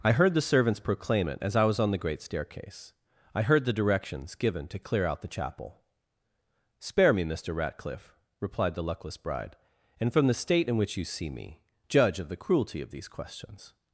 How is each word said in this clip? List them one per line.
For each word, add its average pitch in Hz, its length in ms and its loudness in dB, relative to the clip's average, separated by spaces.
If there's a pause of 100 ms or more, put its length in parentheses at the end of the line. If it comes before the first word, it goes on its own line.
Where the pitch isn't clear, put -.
I 110 100 4
heard 175 200 6
the 160 80 2
servants 120 380 4
proclaim 101 500 0
it 69 140 -4
as 101 140 -2
I 110 80 6
was 110 140 2
on 104 140 2
the 98 60 0
great 78 240 -4
staircase - 720 -10 (400)
I 113 80 0
heard 131 240 4
the 113 140 2
directions 98 540 0
given 85 340 -2
to 101 120 -10
clear 104 240 0
out 78 160 -2
the - 160 -12
chapel." - 460 -8 (960)
"Spare 180 320 4
me, 98 100 2
Mister 82 300 -4
Ratcliffe," - 640 -6 (240)
replied 95 360 -2
the 85 80 -4
luckless 82 340 -6
bride; 62 380 -8 (440)
"and 117 100 0
from 143 160 4
the 123 80 4
state 170 360 0
in 117 80 0
which 104 180 -2
you 90 80 -4
see - 240 -8
me, 58 340 -12 (280)
judge 110 280 4
of 80 120 -8
the 90 100 -8
cruelty 135 400 0
of 64 120 -10
these 69 180 -12
questions." - 640 -14 (200)